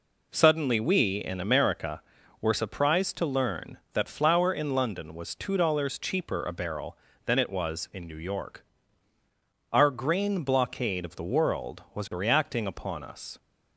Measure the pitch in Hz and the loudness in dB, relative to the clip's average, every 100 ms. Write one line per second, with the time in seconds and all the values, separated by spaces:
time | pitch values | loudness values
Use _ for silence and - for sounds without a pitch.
0 | _ _ _ - 156 156 139 113 120 190 | _ _ _ 6 6 6 2 2 2 2
1 | 104 98 - 92 95 131 117 87 78 76 | 2 0 -4 -4 2 4 4 0 -4 -6
2 | _ _ - _ 110 110 107 - 143 165 | _ _ -20 _ 0 2 -2 0 2 2
3 | 196 - 160 131 123 87 - - _ 113 | 0 -2 0 2 0 -2 -8 -14 _ -2
4 | 101 - 151 175 180 175 151 131 123 90 | -2 2 4 4 2 0 0 0 0 -2
5 | 78 82 87 - - 190 165 151 139 - | -8 -8 -8 -6 -2 2 2 2 -2 -4
6 | - 185 - 90 78 87 87 78 73 - | -4 -4 -2 -4 -2 -4 -4 -4 -6 -10
7 | _ _ - 123 127 95 80 80 - 95 | _ _ 0 0 0 -2 -2 -4 -6 -10
8 | 85 78 85 98 - - _ _ _ _ | -10 -8 -4 -4 -6 -14 _ _ _ _
9 | _ _ _ _ _ _ _ 120 147 123 | _ _ _ _ _ _ _ 4 4 2
10 | 131 180 202 190 135 131 123 - 117 90 | -2 0 0 -2 2 2 0 -2 -2 -2
11 | 87 - 87 139 151 80 62 - - - | -6 -8 -2 0 2 0 -4 -10 -10 -8
12 | 101 90 104 143 147 120 104 - 101 80 | -6 -2 2 2 2 -2 -4 -4 -6 -6
13 | 69 - - - _ _ _ | -8 -12 -14 -14 _ _ _